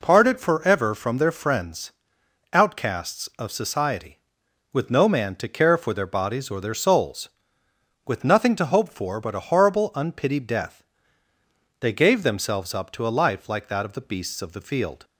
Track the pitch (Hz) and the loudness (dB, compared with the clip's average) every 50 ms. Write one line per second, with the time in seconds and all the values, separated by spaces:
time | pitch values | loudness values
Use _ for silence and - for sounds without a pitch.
0 | - - 175 202 226 254 247 254 - - 160 156 - 175 202 156 120 107 107 - | 4 8 6 8 8 6 2 0 0 0 0 2 4 2 2 4 2 -2 -2 -2
1 | - 120 117 127 156 165 160 - - 151 139 107 85 85 82 - - - _ _ | -4 -4 0 2 0 0 0 -2 -2 -2 0 0 -2 -6 -12 -12 -14 -16 _ _
2 | _ _ _ _ _ _ _ _ _ _ - 175 214 208 - - - 110 95 87 | _ _ _ _ _ _ _ _ _ _ 4 4 4 4 2 -6 -6 -4 -4 -6
3 | 85 - - - - - _ - 120 101 - - 117 - - 147 147 147 120 90 | -8 -10 -12 -12 -14 -14 _ -10 -10 -8 -6 -8 -8 -4 -2 -2 -2 -2 -4 -6
4 | - - _ _ _ _ _ _ _ _ _ _ _ _ - 135 - - 120 135 | -10 -16 _ _ _ _ _ _ _ _ _ _ _ _ -2 -2 -2 2 4 4
5 | 185 220 190 127 104 98 92 - - 113 - - 156 165 170 165 - 117 104 98 | 4 4 4 0 0 -2 -6 -8 -10 -10 0 2 4 4 4 2 0 -4 -4 -4
6 | 98 92 - 98 92 101 113 139 131 - 104 95 92 107 110 - - 190 185 147 | -4 -2 -2 -2 -2 -2 -4 -6 -6 -8 -8 -8 -6 -6 -6 -2 2 4 4 4
7 | 95 69 - - - - _ _ _ _ _ _ _ _ _ _ _ _ _ _ | 2 -2 -8 -14 -16 -16 _ _ _ _ _ _ _ _ _ _ _ _ _ _
8 | _ - 123 - - 143 185 220 - 247 220 170 180 127 160 208 220 - - - | _ -6 -6 -2 2 4 4 4 4 2 0 0 0 2 2 2 2 0 -6 -8
9 | 101 92 98 110 107 113 101 95 - - 170 180 196 202 190 208 214 - - 139 | -8 -6 -6 -6 -6 -6 -8 -8 -4 0 4 4 4 4 4 2 -2 -2 -2 -4
10 | 147 170 170 - - 135 139 147 127 110 117 107 - - _ _ _ _ _ _ | -6 -6 -6 -4 -4 -2 -2 -4 -4 -2 -4 -4 -4 -6 _ _ _ _ _ _
11 | _ _ _ _ _ _ _ _ _ _ _ _ _ _ _ _ - 117 107 - | _ _ _ _ _ _ _ _ _ _ _ _ _ _ _ _ -4 -4 2 4
12 | 147 196 254 226 175 131 104 95 - - 107 98 92 - - 98 90 - - - | 4 4 4 4 0 -2 -2 0 -4 -4 -4 -4 -4 -6 -8 -8 -8 -8 -8 -4
13 | 117 113 117 135 170 147 98 92 _ - 107 104 - _ 104 101 104 101 - 131 | -4 -2 0 2 0 0 0 -4 _ -8 -8 -8 -6 _ -6 -6 -6 -6 -8 -12
14 | 113 _ 104 92 87 - - - 101 85 87 101 - - 143 131 104 80 65 _ | -10 _ -8 -8 -8 -8 -8 -10 -12 -10 -12 -14 -10 -6 -4 -4 -4 -4 -6 _
15 | - _ _ | -20 _ _